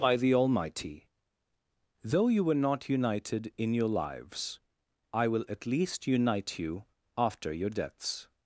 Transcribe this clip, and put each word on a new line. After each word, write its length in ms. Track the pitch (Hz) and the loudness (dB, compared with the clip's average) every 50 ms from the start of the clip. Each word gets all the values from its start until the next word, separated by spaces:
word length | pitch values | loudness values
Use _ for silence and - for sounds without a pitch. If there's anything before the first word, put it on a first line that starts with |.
by 160 | 135 127 123 | 4 4 4
the 160 | 120 127 131 127 | 4 4 4 6
Almighty, 720 | 123 131 131 131 98 82 78 - - - 82 73 73 _ _ _ _ _ _ _ _ _ _ _ _ _ _ _ _ _ _ _ _ - | 6 4 4 2 2 0 -2 -6 -10 -12 -12 -12 -14 _ _ _ _ _ _ _ _ _ _ _ _ _ _ _ _ _ _ _ _ -6
though 240 | 110 139 180 220 | 0 2 2 4
you 160 | 247 233 208 185 | 4 4 4 4
were 120 | 160 151 | 4 4
not 340 | 143 139 139 139 131 - - | 4 2 2 0 -2 -2 -2
united 640 | 135 131 123 117 107 104 - - 110 110 113 113 _ | 0 2 2 0 0 -2 -2 -4 -6 -4 -4 -8 _
in 200 | - 113 113 117 | -4 -2 0 0
your 120 | 117 113 | 0 0
lives, 720 | 110 110 90 78 73 67 62 62 - - - - - - - _ _ _ _ _ _ _ _ _ _ - | 0 0 -2 -2 -4 -8 -12 -14 -14 -12 -10 -10 -10 -12 -14 _ _ _ _ _ _ _ _ _ _ -2
I 140 | 113 117 | 0 0
will 180 | 117 113 113 - | 2 2 0 -2
at 200 | - 104 - - | -4 -8 -8 -4
least 400 | 120 123 156 185 - - - - | -2 0 0 0 -2 -4 -6 -2
unite 500 | 135 131 123 120 120 107 101 98 - - | 0 2 4 4 2 2 0 -4 -6 -8
you 280 | - 85 80 82 95 - _ _ _ _ _ _ | -6 -6 -6 -6 -8 -10 _ _ _ _ _ _
after 380 | 120 120 110 - _ - 80 78 | 0 0 0 -2 _ -8 -6 -4
your 160 | 82 92 104 | -4 -4 -4
deaths.' 580 | 107 101 80 69 _ _ - - - - - _ _ _ _ | -2 -4 -6 -6 _ _ -10 -10 -10 -10 -14 _ _ _ _